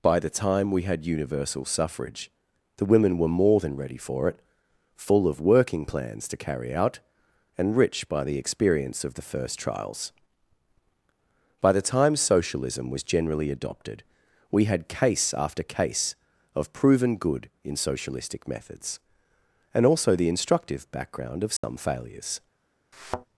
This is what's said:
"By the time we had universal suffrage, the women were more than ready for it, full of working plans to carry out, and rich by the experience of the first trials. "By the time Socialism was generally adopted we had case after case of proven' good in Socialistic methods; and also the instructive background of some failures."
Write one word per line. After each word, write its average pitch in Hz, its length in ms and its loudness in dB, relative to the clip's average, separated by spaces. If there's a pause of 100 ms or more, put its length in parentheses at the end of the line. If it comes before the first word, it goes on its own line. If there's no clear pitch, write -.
"By 87 180 6
the 82 120 -2
time 98 400 0
we 92 100 2
had 87 240 -4
universal 71 580 -2
suffrage, - 680 -4 (460)
the 104 80 0
women 101 340 6
were 82 80 4
more 95 320 6
than 76 160 -4
ready 67 220 -8
for 65 300 -2
it, - 120 -2 (560)
full 101 320 2
of 76 120 -2
working 92 460 4
plans 58 440 -8
to - 140 -8
carry 62 300 -6
out, 92 260 -2 (560)
and 101 220 0
rich - 320 0
by 73 140 -2
the 71 160 -2
experience 73 640 0
of 67 100 -6
the - 80 -12
first - 380 -8
trials. 50 520 -8 (1500)
"By 95 120 6
the 98 120 2
time 143 320 2
Socialism 67 760 0
was 67 140 -6
generally 78 480 0
adopted - 520 -10 (460)
we 104 160 4
had 92 220 -2
case - 480 0
after 76 260 -4
case - 540 -4 (400)
of 73 180 -4
proven' 123 440 4 (100)
good 67 240 -4 (120)
in 73 120 -6
Socialistic - 720 -6
methods; - 520 -10 (720)
and 117 140 4
also 139 300 4
the 87 140 2
instructive 87 600 -2
background 67 540 -8
of 110 100 -4
some 58 240 -6
failures." 60 640 -6 (960)